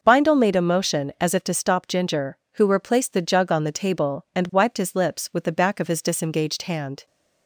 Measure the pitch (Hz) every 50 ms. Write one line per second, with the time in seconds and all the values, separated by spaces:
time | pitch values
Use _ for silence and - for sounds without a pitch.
0 | _ 220 240 277 294 311 302 277 240 208 185 185 175 170 175 185 190 - - 151
1 | 139 139 - _ 175 175 196 180 _ - 175 - - - 185 180 _ - - 180
2 | 180 175 - 151 135 135 131 _ _ _ _ - 214 196 196 190 - - 233 254
3 | 262 - _ 190 170 - 190 185 185 175 175 156 151 151 147 - - 190 180 160
4 | 151 143 139 147 _ _ _ 185 180 180 185 190 202 240 _ - 190 - - 185
5 | 180 151 - - - - - 175 _ 175 165 - 180 190 208 - 170 - 170 160
6 | - 175 170 - 170 160 156 160 156 156 - - - - 175 156 143 135 139 -
7 | - _ _ _ _ _ _ _ _